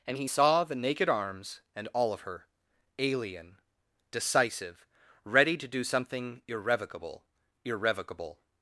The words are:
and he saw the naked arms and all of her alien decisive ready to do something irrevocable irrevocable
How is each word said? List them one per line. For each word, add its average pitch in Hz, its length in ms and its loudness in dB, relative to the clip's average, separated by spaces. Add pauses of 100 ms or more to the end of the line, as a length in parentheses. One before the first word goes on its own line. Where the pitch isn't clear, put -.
and 127 100 -4
he 135 100 -4
saw 147 400 4
the 160 120 -6
naked 135 320 0
arms 98 520 -4 (140)
and 107 140 -8
all 120 240 0
of 98 80 -6
her 90 260 -12 (520)
alien 101 600 -4 (520)
decisive 117 760 0 (380)
ready 143 320 6
to 135 120 -10
do 127 160 -2
something 127 640 -2
irrevocable 104 760 -4 (400)
irrevocable 98 720 -2 (240)